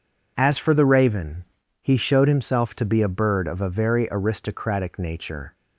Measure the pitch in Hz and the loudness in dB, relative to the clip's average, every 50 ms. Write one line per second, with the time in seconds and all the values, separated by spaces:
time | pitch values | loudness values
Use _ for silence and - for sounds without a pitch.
0 | _ _ _ _ _ _ _ - 131 139 147 - - 160 151 147 147 135 135 131 | _ _ _ _ _ _ _ 0 2 2 2 0 0 2 4 4 6 6 6 6
1 | 131 123 104 101 82 76 78 87 87 _ _ _ _ _ _ _ _ - 135 120 | 6 4 2 -2 -6 -6 -8 -12 -14 _ _ _ _ _ _ _ _ 0 0 0
2 | - - 143 135 139 143 147 139 - - 135 120 120 - - - 117 98 113 110 | 2 2 2 4 4 4 2 0 0 -2 -2 -2 -2 -2 -4 -4 -2 0 2 0
3 | 107 98 92 - 110 110 101 95 90 76 82 92 98 92 90 104 110 113 117 120 | 0 0 0 0 0 0 0 0 -2 -4 -4 -4 -4 -4 -2 -2 0 0 0 0
4 | 117 - - 101 95 107 107 - - 110 101 - - 117 101 98 92 87 - - | -2 -2 -4 -2 -2 -2 -2 -2 -6 -8 -8 -6 -4 -4 -2 -2 -4 -4 -6 -6
5 | 90 82 82 85 - - 80 73 71 73 _ _ _ _ _ | -6 -6 -6 -8 -8 -10 -10 -10 -10 -12 _ _ _ _ _